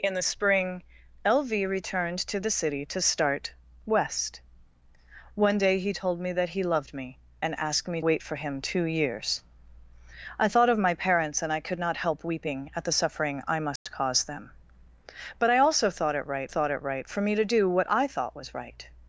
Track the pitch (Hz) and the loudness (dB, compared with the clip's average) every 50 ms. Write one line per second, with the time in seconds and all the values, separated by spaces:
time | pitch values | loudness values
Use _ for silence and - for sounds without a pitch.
0 | - 196 190 185 180 - - - 208 202 196 190 185 185 180 180 - - - - | 0 0 0 0 -2 -2 -4 0 2 2 4 4 2 -2 -6 -8 -12 -16 -20 -20
1 | - - - - - 202 233 285 294 247 220 208 196 190 190 190 185 - - 185 | -20 -20 -20 -2 2 4 4 4 2 0 0 0 0 0 0 -2 -4 -2 -2 -2
2 | 175 170 180 180 - - - 202 185 220 - - 170 156 143 139 143 - - 185 | 0 0 -2 -4 -6 -4 -4 -2 -2 -2 -2 0 0 0 -2 -2 -6 -4 -4 0
3 | 175 - - - 160 143 139 143 - - - - - - - - - 214 220 202 | 0 0 2 2 2 2 2 0 -4 -12 -14 -14 -20 -20 -20 -14 -2 2 2 2
4 | 147 - - - - - - - - - - - - - _ _ _ - - - | 2 0 -2 -4 -6 -6 -8 -14 -20 -20 -20 -20 -20 -20 _ _ _ -20 -20 -20
5 | - - - - - - - 208 208 202 208 208 196 190 190 190 180 202 190 - | -20 -20 -20 -20 -20 -12 0 2 4 4 4 4 4 4 4 4 0 -2 -4 0
6 | - 185 180 170 180 180 175 175 180 170 165 196 185 175 165 151 143 - - 135 | 0 -2 0 0 -2 -2 0 0 0 0 0 -2 0 2 2 2 0 -2 -10 -10
7 | 131 127 131 - - - - - - 165 160 - 156 151 151 - - 185 170 165 | -10 -10 -14 -18 -20 -20 -8 -4 -4 -4 -2 -2 -2 -2 -2 -2 -2 -2 -4 0
8 | 160 165 160 151 - - 160 135 151 147 139 135 135 - - 185 170 160 160 160 | 2 2 2 2 0 -6 -6 -4 -4 -4 -4 -4 -6 -2 0 0 0 2 2 2
9 | 151 131 110 107 - - - - _ - - - - - - - - - - - | 0 0 0 -4 -4 -4 -6 -6 _ -18 -20 -20 -20 -20 -20 -20 -20 -20 -20 -20
10 | - - - - - - - - 220 208 - 240 240 240 233 214 196 180 175 - | -20 -20 -18 -16 -16 -14 -2 0 0 4 6 6 6 6 4 4 2 2 0 0
11 | - 185 180 170 160 151 147 - 170 156 156 156 - - 180 165 175 170 160 - | 2 2 4 4 2 0 -2 -4 -2 -2 -2 -4 -2 -6 -4 -2 -2 -2 -2 0
12 | - 175 151 156 - 170 165 156 - 156 139 135 135 151 - 170 - 175 160 - | 0 -2 -2 -2 -4 -4 -4 -4 -4 -6 -6 -6 -8 -8 -8 -6 -4 -2 0 0
13 | 180 151 - - 156 147 143 139 - - 160 160 156 147 143 - _ - - - | 0 -2 0 -2 -2 -2 -2 -4 -4 -2 -2 -2 -2 -4 -6 -8 _ -14 -4 -2
14 | 135 131 127 - - - 147 - 101 - - - - - - - - - - - | -2 0 0 -2 -2 -4 -10 -12 -14 -16 -20 -20 -20 -20 -20 -20 -20 -20 -20 -20
15 | _ - - - - - - - 233 233 240 254 277 311 311 - 240 196 - - | _ -20 -18 -16 -16 -16 -4 0 2 4 6 6 6 6 4 2 0 0 0 0
16 | 170 151 147 143 - 147 139 135 135 - - 165 151 143 143 - 139 139 135 135 | -2 0 0 -2 -4 -4 -6 -6 -6 -4 0 0 0 0 0 -2 -4 -4 -4 -4
17 | 135 - - 208 202 208 214 208 220 196 240 226 196 185 175 185 180 - 202 233 | -6 -6 -4 -2 0 0 2 0 2 4 4 4 4 4 4 2 2 2 2 0
18 | 277 269 - - 123 - - 143 131 - - 131 123 117 - - - - - - | 0 0 -2 -4 -4 -4 -6 -12 -14 -10 -10 -10 -12 -12 -16 -18 -20 -20 -20 -20
19 | - | -20